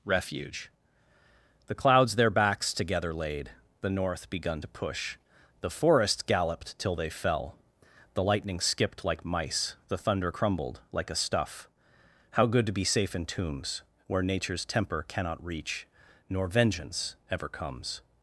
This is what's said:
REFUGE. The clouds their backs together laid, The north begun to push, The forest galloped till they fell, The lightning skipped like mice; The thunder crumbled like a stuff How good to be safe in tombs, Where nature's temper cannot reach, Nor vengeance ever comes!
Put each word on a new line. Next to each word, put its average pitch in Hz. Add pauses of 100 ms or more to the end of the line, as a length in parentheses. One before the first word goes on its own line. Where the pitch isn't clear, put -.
REFUGE. - (960)
The -
clouds 127
their 117
backs 101
together 87
laid, 76 (300)
The 101
north 95
begun 82
to 85
push, - (440)
The 92
forest 139
galloped 87
till 92
they 80
fell, 78 (580)
The 95
lightning 95
skipped -
like 85
mice; 82 (140)
The 95
thunder 95
crumbled 85 (120)
like 82
a 80
stuff - (640)
How 117
good 117
to 104
be 95
safe 101
in 85
tombs, 78 (240)
Where 95
nature's 92
temper 87
cannot 82
reach, 82 (420)
Nor 95
vengeance 92 (140)
ever 85
comes! - (200)